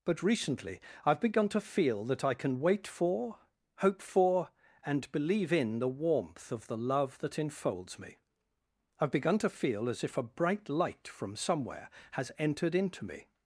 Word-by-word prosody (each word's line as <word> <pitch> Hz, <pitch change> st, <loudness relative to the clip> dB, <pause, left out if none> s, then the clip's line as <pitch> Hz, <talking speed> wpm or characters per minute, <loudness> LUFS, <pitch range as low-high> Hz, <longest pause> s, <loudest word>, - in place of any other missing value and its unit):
But 170 Hz, -2 st, 0 dB
recently 140 Hz, -, 0 dB, 0.3 s
I've 150 Hz, 0 st, +5 dB
begun 220 Hz, -3 st, +4 dB
to 215 Hz, 0 st, +1 dB
feel 115 Hz, -, +1 dB
that 130 Hz, +2 st, -1 dB
I 135 Hz, -1 st, +4 dB
can 130 Hz, +1 st, -2 dB
wait 190 Hz, +7 st, +3 dB
for, 210 Hz, +6 st, -1 dB, 0.4 s
hope 195 Hz, 0 st, +3 dB
for 185 Hz, -2 st, +4 dB, 0.3 s
and 145 Hz, -2 st, -2 dB
believe 175 Hz, +4 st, +1 dB
in 115 Hz, -9 st, +2 dB
the 125 Hz, -, +1 dB
warmth 150 Hz, +5 st, -1 dB
of 115 Hz, -2 st, -6 dB
the 115 Hz, -, -4 dB
love 130 Hz, +2 st, 0 dB
that 150 Hz, 0 st, -5 dB
enfolds 145 Hz, -, -4 dB
me. -, -, -15 dB, 0.8 s
I've -, -, +2 dB
begun -, -, +3 dB
to -, -, +2 dB
feel 115 Hz, +4 st, -1 dB
as 115 Hz, -, -4 dB
if -, -, -4 dB
a 135 Hz, -, +1 dB
bright 170 Hz, -, -1 dB
light 165 Hz, +4 st, -1 dB
from 100 Hz, -, -8 dB
somewhere -, -, -2 dB, 0.2 s
has -, -, -4 dB
entered 155 Hz, +2 st, 0 dB
into 190 Hz, +1 st, 0 dB
me. -, -, -12 dB
150 Hz, 175 wpm, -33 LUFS, 130-185 Hz, 0.8 s, I've